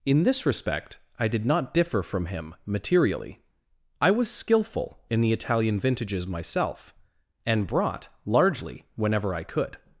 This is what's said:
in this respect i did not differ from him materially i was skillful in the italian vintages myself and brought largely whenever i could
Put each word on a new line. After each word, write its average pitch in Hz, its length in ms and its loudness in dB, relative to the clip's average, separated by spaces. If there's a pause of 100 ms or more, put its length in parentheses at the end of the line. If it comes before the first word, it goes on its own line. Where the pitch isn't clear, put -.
in 143 180 4
this 262 220 2
respect - 520 -2 (220)
i 117 80 0
did 107 180 0
not 143 280 0
differ 165 280 2
from 90 240 -4
him 85 300 -8 (100)
materially 101 760 0 (600)
i 156 80 4
was 226 220 2
skillful - 680 0 (120)
in 113 100 2
the 113 100 4
italian 113 480 0
vintages 101 460 -2
myself 90 720 -6 (500)
and 110 220 0
brought 143 420 -2 (160)
largely 117 600 0 (100)
whenever 107 400 0
i 85 80 -6
could - 340 -6 (240)